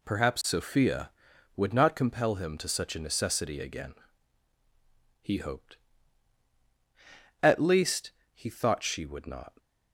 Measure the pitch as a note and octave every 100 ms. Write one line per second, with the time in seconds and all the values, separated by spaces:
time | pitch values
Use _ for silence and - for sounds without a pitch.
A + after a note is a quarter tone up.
0 | - G#2 A#2+ - - F2 - C#3 A#2+ C2
1 | - _ _ - _ - G2 A#2+ D#3 -
2 | B2 A#2 A2+ F#2+ E2 D2+ - - F2 E2
3 | D#2 - F#2+ - E2 C#2+ C2 B2 C3+ -
4 | _ _ _ _ _ _ _ _ _ _
5 | _ _ - G2 - C2+ _ - _ _
6 | _ _ _ _ _ _ _ _ _ _
7 | - - _ _ - - D#3+ F#3 F3 -
8 | - _ _ _ A2+ - A#2 G2+ - -
9 | D2+ D2 C#2 C2 - _ _ _ _